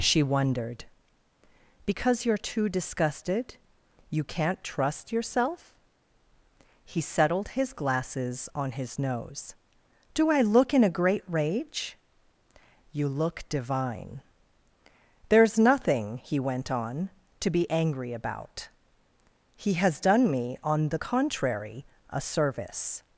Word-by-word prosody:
She 155 - +6
wondered. 130 -4 -1 1.0
"Because 240 +4 +1
you're 220 -1 0
too 215 -2 0
disgusted? 185 - -2 0.5
You 155 0 -1
can't 160 +5 -2
trust 140 - -3
yourself?" 240 +7 -2 1.1
He 170 - -4
settled 165 +6 +1
his 265 +1 -2
glasses 130 - -3
on 140 -2 -3
his 130 -2 -7
nose. 135 0 -5 0.6
"Do 315 0 +4
I 290 -3 +5
look 245 +4 +5
in 265 -4 +8
a 205 - +5
great 185 +3 +1
rage?" 175 - -2 0.9
"You 145 -1 -1
look 160 +4 -3
divine!" 130 -4 -4 1.1
"There's 225 0 +7
nothing," 145 - +4
he 140 +3 -3
went 130 0 -3
on, 130 - -3 0.3
"to - - 0
be 175 +1 +1
angry 155 -6 -1
about. 115 -2 -8 0.9
He 200 -2 -1
has 175 -4 +2
done 215 +5 +6
me 125 0 -3
on 155 0 +1
the 160 - -2
contrary 135 - -2 0.2
a 140 - -4
service." 150 -3 -2
155 Hz, 115 wpm, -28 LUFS, 135-210 Hz, 1.1 s, in